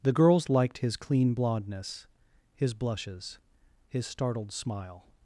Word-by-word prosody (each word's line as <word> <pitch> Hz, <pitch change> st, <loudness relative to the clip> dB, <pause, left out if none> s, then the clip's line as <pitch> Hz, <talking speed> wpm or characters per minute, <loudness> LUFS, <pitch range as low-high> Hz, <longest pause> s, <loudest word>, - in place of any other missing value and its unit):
The 135 Hz, -1 st, +4 dB
girls 165 Hz, +1 st, +7 dB
liked 125 Hz, -2 st, +3 dB
his 120 Hz, -3 st, -1 dB
clean 130 Hz, -4 st, +2 dB
blondness, 105 Hz, -6 st, -3 dB, 0.5 s
his 135 Hz, -3 st, 0 dB
blushes, 105 Hz, -5 st, -6 dB, 0.5 s
his 125 Hz, -3 st, -4 dB
startled 120 Hz, -5 st, -4 dB
smile. 95 Hz, -6 st, -8 dB
120 Hz, 125 wpm, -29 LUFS, 100-130 Hz, 0.5 s, girls